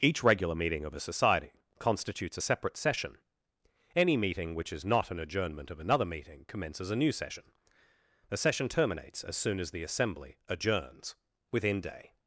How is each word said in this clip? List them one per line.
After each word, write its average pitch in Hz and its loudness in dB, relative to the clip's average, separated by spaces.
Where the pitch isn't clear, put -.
Each 139 2
regular 98 6
meeting 82 0
of 73 -6
a 76 -8
society - 2
constitutes - -2
a 90 -4
separate - -2
session. - -2
Any 175 6
meeting 90 0
which 82 -4
is 80 -8
not 107 4
an 87 -4
adjournment 78 -4
of 76 -10
another 113 2
meeting, 78 -8
commences 92 -6
a 113 0
new 147 4
session; - -8
the 101 -4
session 135 0
terminates 95 -2
as - -8
soon 101 0
as 87 -4
the 85 -6
assembly 80 -4
"adjourns 92 -2
within 104 0
day." - -12